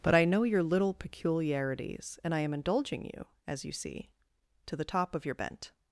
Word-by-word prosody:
But 160 - +6
I 165 0 +10
know 195 +6 +5
your 210 -6 +4
little 185 +4 +3
peculiarities 160 - -2
and 170 -1 0
I 160 - +2
am 150 -1 0
indulging 180 - 0
you, - - -11 0.2
as - - -5
you - - -7
see, - - -7 0.5
to 160 - -6
the 155 -1 -3
top 180 -2 0
of 155 - -4
your 135 - -2
bent. - - -7
165 Hz, 205 wpm, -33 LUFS, 150-185 Hz, 0.5 s, I